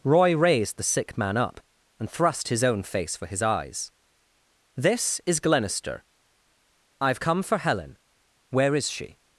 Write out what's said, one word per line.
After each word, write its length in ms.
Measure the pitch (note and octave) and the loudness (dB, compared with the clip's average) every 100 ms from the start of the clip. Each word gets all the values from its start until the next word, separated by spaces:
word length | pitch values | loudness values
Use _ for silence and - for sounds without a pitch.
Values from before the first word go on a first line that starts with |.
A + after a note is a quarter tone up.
Roy 320 | C3+ D#3+ F3+ | 6 6 6
raised 420 | D#3+ F3 C3+ G2+ - | 6 4 4 0 -2
the 60 | |
sick 340 | - - - - | -2 -2 -4 -4
man 200 | G2 G#2+ | -2 0
up 240 | G#2+ - _ _ _ _ | -2 -6 _ _ _ _
and 100 | A2+ | -10
thrust 380 | - E3+ - - | 0 0 0 -4
his 160 | A#2 | 0
own 200 | B2+ G#2+ | 2 0
face 320 | F#2 G2+ E2 | -2 -4 -4
for 120 | - F2+ | -8 -8
his 140 | F#2+ | -2
eyes. 500 | A2 G2+ C#2 - - _ _ _ _ _ _ _ _ | 0 0 -4 -10 -12 _ _ _ _ _ _ _ _
"This 460 | - D#3 A#3 - - | 0 0 2 -2 -4
is 140 | - E3 | -2 0
Glenister. 640 | E3 D3+ G2+ - - B1+ _ _ _ _ _ _ _ _ _ _ | 2 2 0 -6 -8 -12 _ _ _ _ _ _ _ _ _ _
I've 220 | C3+ B2+ | -2 0
come 220 | E3 E3+ | 0 -2
for 160 | F#3+ G#3 | 0 -2
Helen 400 | D#3+ G#2+ C#2+ - _ _ _ _ _ | 0 -2 -4 -18 _ _ _ _ _
where 240 | B2+ C#3 | 2 2
is 160 | D3 - | 2 -2
she?" 300 | - - _ _ | -8 -12 _ _